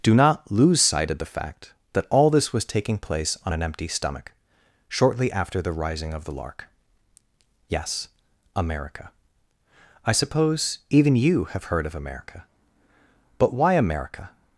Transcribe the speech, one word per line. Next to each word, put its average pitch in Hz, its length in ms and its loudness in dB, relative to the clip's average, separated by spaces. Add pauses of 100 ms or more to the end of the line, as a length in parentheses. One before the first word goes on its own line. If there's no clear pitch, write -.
Do 107 120 6
not 147 360 4
lose 143 300 4
sight 78 300 0
of 78 80 -4
the - 80 -8
fact - 460 -12 (200)
that - 160 -2
all 147 220 4
this 147 200 2
was 113 140 -2
taking - 320 -4
place 78 480 -6
on 87 80 -2
an 80 100 -2
empty 80 280 -6
stomach, - 420 -8 (560)
shortly 127 420 0
after 95 320 -4
the 85 120 -4
rising 80 400 -6
of 78 100 -8
the 78 80 -10
lark. 65 380 -12 (960)
'Yes, - 400 -6 (480)
America. 78 560 -6 (920)
I 113 80 0
suppose 156 680 0 (100)
even 143 280 6
you 131 280 2
have - 200 -8
heard 82 200 -2
of 76 100 -8
America?' 69 500 -12 (920)
'But 117 160 2
why 151 200 2
America?' 80 580 -2 (280)